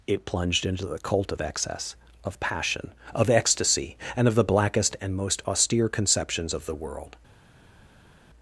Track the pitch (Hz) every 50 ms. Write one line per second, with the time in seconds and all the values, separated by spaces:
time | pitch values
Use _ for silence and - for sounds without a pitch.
0 | _ - 101 98 - - - 90 87 90 85 - - 98 92 90 98 - 76 82
1 | - - 101 98 98 - 82 - 78 73 - - - - - - - - - -
2 | - - - - - 101 95 - - - - 82 - - - - - - - _
3 | - - - - 113 131 120 113 - - - - - - - - 69 67 - -
4 | - - - 127 120 120 107 117 107 - 95 104 104 101 - 110 101 - - -
5 | - 98 95 95 98 98 - - - - 98 - - - 120 117 113 110 - -
6 | 104 - - 95 80 - - - 85 78 80 78 - - 78 73 78 71 71 71
7 | - - - - _ - - - - - - - - - - - - - - -
8 | - - - - - - - -